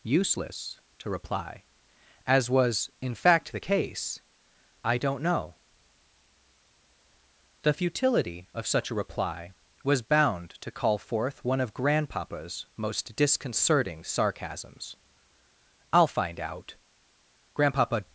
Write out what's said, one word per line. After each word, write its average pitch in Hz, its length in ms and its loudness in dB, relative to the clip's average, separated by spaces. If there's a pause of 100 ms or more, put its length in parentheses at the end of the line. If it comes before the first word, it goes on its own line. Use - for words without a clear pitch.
Useless - 760 -2 (200)
to - 100 -8
reply, 92 540 -6 (640)
as 131 240 4
was 123 400 2 (120)
in 127 140 -4
fact 170 360 4
the 107 80 -6
case, 120 640 -4 (640)
"I 120 140 2
don't 139 260 -2
know." 113 320 -2 (2000)
The 151 120 4
futility 160 800 0
of 110 140 -4
such - 240 0
a 117 40 -2
reply 90 580 -4 (300)
was 135 180 2
bound 113 500 2 (100)
to 117 100 -8
call 110 260 2
forth 120 480 -4
one 131 160 2
of 117 120 -2
Grandpapa's 123 920 -2 (100)
most 110 400 -6
disconcerting 127 880 2
sarcasms. - 920 -4 (1000)
"I'll 175 140 8
find 87 320 -4
out. 80 360 -8 (800)
Grandpapa." 139 480 2 (120)